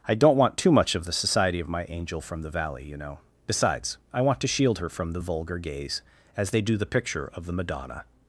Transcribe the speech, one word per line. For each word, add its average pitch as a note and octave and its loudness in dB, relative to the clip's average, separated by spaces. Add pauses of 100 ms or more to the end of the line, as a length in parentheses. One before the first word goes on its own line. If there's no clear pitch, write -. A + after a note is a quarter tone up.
I A2 4
don't C3+ 8
want B2+ 4
too F#3 4
much A2+ 6
of E2+ -4
the F2 -6
society F#2 2
of D#2+ -6
my E2+ -4
angel E2+ -6
from E2 -8
the D#2 -8
valley, D2+ -6
you D2 -12
know; C#2+ -12 (280)
besides, F#2+ 0 (140)
I B2 0
want C3 2
to C#3 0
shield B2 2
her E2 -4
from E2 -6
the F2 -4
vulgar E2+ -4
gaze, C#2+ -6 (360)
as G2+ -2
they A2+ 4
do G#2+ 2
the G2+ 0
picture - -2
of E2+ -8
the F2 -6
Madonna." D#2+ -6 (220)